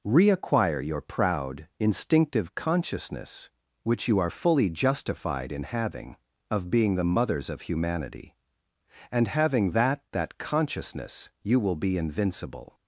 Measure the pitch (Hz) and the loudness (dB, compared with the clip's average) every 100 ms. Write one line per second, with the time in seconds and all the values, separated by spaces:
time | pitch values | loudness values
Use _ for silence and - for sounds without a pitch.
0 | 104 131 208 190 - 131 95 71 73 76 | 4 6 6 4 2 2 4 0 -2 -4
1 | - - 95 82 67 71 78 _ 107 98 | -6 0 2 2 -2 -8 -14 _ 0 0
2 | - 160 156 113 85 - 160 175 - 87 | 2 4 4 0 -2 -4 0 0 -2 -6
3 | - 62 - - - _ _ _ 113 117 | -6 -10 -10 -14 -18 _ _ _ -2 -2
4 | - 98 87 - 175 156 98 82 131 139 | 2 2 2 0 2 4 2 2 0 0
5 | - 90 85 69 65 71 73 117 113 64 | -6 -6 -4 -4 -6 -6 -4 -4 -4 -6
6 | 58 - _ _ _ 107 90 117 107 92 | -14 -16 _ _ _ -4 0 2 4 2
7 | 87 90 123 78 69 73 - 82 85 85 | 2 2 2 -2 -4 -8 -4 -2 0 -2
8 | 65 - - _ _ _ _ _ _ - | -6 -12 -18 _ _ _ _ _ _ -20
9 | - 123 110 151 156 131 95 87 123 143 | -6 -2 0 2 2 2 2 2 0 -2
10 | _ 95 80 - - 151 151 - - - | _ -6 -6 -8 -4 -2 -2 -4 -8 -8
11 | 57 - - _ 98 127 101 82 95 90 | -10 -12 -14 _ 0 2 2 0 0 0
12 | 82 78 98 - 71 64 57 _ | -2 0 -2 -2 -10 -12 -16 _